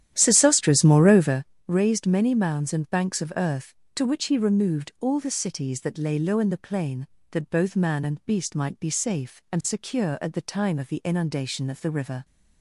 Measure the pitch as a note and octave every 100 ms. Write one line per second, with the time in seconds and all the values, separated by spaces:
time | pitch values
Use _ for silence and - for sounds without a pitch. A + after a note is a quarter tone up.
0 | _ - - G#3+ C#4+ D4 - C#3+ D#3 D3+
1 | F3 G#3 D3+ C3 - - - F3+ G#3+ A3
2 | F#3+ F#3 A#3 A#3+ F3+ D3 D3 D#3+ D3+ F3+
3 | F#3 - D#3+ F#3 F3 C#3 - _ _ -
4 | B3+ D4+ - C#4 G#3+ G3+ G3+ D3+ D3 _
5 | B3+ C#4+ C#4 - F#3+ - C3+ C3 D#3 -
6 | D3+ D3+ E3 G#3+ G#3 F3+ - G3 D3+ B2+
7 | C3+ - _ E3 D3+ E3 F#3+ F#3+ E3+ D3
8 | D3 D3+ - G#3 - D3 C#3 - D#3+ -
9 | B3 E3+ B2+ - _ E3+ - G#3+ - C4
10 | F#3 C#3+ E3+ E3+ - G3 G3+ D3+ C3+ D3+
11 | F3 F3 D#3+ D3 C3 - C3+ C3+ E3 D3+
12 | C3+ C3 - _ _ _